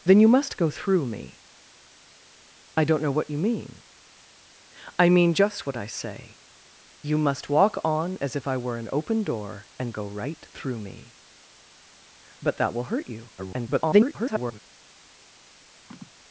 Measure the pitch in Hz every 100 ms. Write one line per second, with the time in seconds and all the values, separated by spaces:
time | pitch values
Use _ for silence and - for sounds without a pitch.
0 | 175 202 220 254 277 - 165 - - 190
1 | 131 104 65 - - - - - - -
2 | - - - - - - - - 151 156
3 | 147 139 - 147 202 214 - - - -
4 | - - - - - - - - - -
5 | 175 180 170 165 202 - - 120 107 -
6 | 113 98 80 - - - - - - -
7 | 147 156 151 139 - 147 208 - - 156
8 | 175 185 139 147 135 131 123 117 113 147
9 | 160 226 190 113 101 101 - - 123 107
10 | 104 101 120 165 - - 135 117 101 92
11 | - - - - - - - - - -
12 | - - - - 143 - 110 107 123 247
13 | - 107 - - 95 127 120 135 160 190
14 | 247 - 240 214 123 107 - - - -
15 | - - - - - - - - - -
16 | - - -